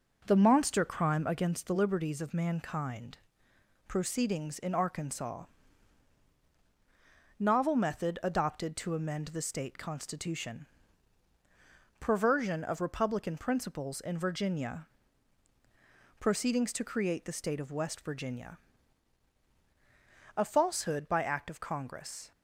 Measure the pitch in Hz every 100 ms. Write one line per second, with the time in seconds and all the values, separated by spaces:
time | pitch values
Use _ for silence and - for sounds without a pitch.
0 | _ _ - 196 208 269 285 - 170 -
1 | 160 156 156 - 175 170 - 180 202 190
2 | 160 143 156 170 170 170 - 160 143 113
3 | 117 - _ _ _ _ _ _ - 190
4 | 175 - 240 175 151 151 180 180 185 -
5 | 147 - 123 107 - _ _ _ _ _
6 | _ _ _ _ _ _ _ _ _ _
7 | - - _ - 208 233 269 285 170 -
8 | 170 170 185 175 151 - 160 156 180 160
9 | 156 151 151 160 - - 135 - - 151
10 | - 151 175 165 120 113 147 _ _ _
11 | _ _ _ _ _ _ - - _ _
12 | - 214 220 285 214 160 - 160 175 -
13 | 220 214 - 160 - 254 196 160 135 135
14 | 165 170 180 170 196 170 123 143 160 _
15 | _ _ _ _ _ _ _ _ - -
16 | - _ 220 208 247 247 240 - 226 233
17 | 190 170 - - - - 135 147 156 -
18 | - 139 131 123 120 170 _ _ _ _
19 | _ _ _ _ _ _ _ _ _ -
20 | _ - - - 208 294 359 - - 147
21 | 147 170 139 143 - 156 - 147 131 -
22 | - - - _